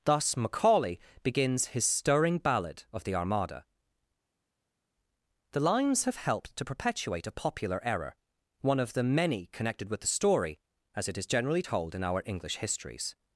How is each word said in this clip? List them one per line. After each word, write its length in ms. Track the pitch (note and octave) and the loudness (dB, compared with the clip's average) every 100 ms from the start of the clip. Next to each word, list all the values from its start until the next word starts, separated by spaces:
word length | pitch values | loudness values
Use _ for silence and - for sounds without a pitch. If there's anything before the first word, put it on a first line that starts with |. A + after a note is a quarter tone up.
Thus 300 | - D3 - | 4 2 2
Macaulay 640 | - A2+ - - G#3+ G#2 F2 - - | 0 -2 2 6 6 2 -4 -12 -6
begins 460 | C3 C3 C3 B2+ - | -2 0 2 0 0
his 180 | B2 | 0
stirring 540 | - - - D3 E3 E3+ | 0 2 4 4 4 2
ballad 460 | D3+ A#2+ E2+ - - | 2 0 0 -10 -10
of 120 | G#2 | -8
the 100 | - | -2
Armada. 520 | F#2 F2+ G#2 F2+ B1+ - _ _ _ _ _ _ _ _ _ _ _ _ _ _ _ _ _ _ | 0 2 0 -2 -6 -16 _ _ _ _ _ _ _ _ _ _ _ _ _ _ _ _ _ _
The 80 | C#3 | 0
lines 460 | D3+ A3+ C#4 C4 B3+ | 2 2 2 2 0
have 100 | - | -2
helped 400 | - G#2+ - - | -2 -2 -4 -10
to 80 | |
perpetuate 640 | - C3 A#3+ - - E2+ G#2+ | -8 -4 -4 -4 -4 -4 -6
a 60 | |
popular 520 | - D#3+ - G2+ F#2 | -4 -4 -2 -2 -2
error 320 | A#2+ G2+ C#2+ - _ _ _ _ | -2 -2 -4 -12 _ _ _ _
one 180 | C3 C3+ | 0 0
of 120 | A#2+ | 0
the 120 | B2+ | 0
many 440 | B2 C#3+ F3 A2 F2 | 2 2 2 -2 -6
connected 360 | - A2+ - G2 | -4 -4 -4 -6
with 120 | G#2+ | -4
the 40 | - | -2
story 540 | - G3+ E3 E2 D2+ _ _ _ | 2 4 4 0 -6 _ _ _
as 140 | - G2+ | -6 -4
it 80 | F#2 | -6
is 100 | - | 0
generally 360 | B2 B2+ E3+ | 0 2 0
told 340 | F3 G2+ E2 | 0 -2 -2
in 100 | F#2 | -2
our 200 | F#2 F#2 | 0 0
English 300 | - F#2 - | -2 -6 -6
histories. 600 | - G#2+ - - A#1 - - _ | -6 -4 -6 -8 -10 -10 -10 _